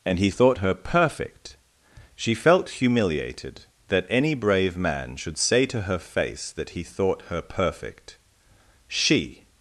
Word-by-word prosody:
And 95 -1 0
he 100 0 +4
thought 125 +6 +4
her 95 -1 0
perfect! 170 - -1 0.6
She 115 - -1
felt 165 +11 +5
humiliated 110 - -2 0.2
that 95 -1 +1
any 145 +6 +2
brave 95 -6 +1
man 70 -8 -3
should 80 +3 -9
say 125 +9 +4
to 120 -5 -5
her 95 -2 -3
face - - -5
that - - -9
he 90 - -8
thought 90 +3 -2
her - - -5
perfect! - - -6 0.7
She! - - +1
95 Hz, 145 wpm, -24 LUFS, 90-125 Hz, 0.7 s, felt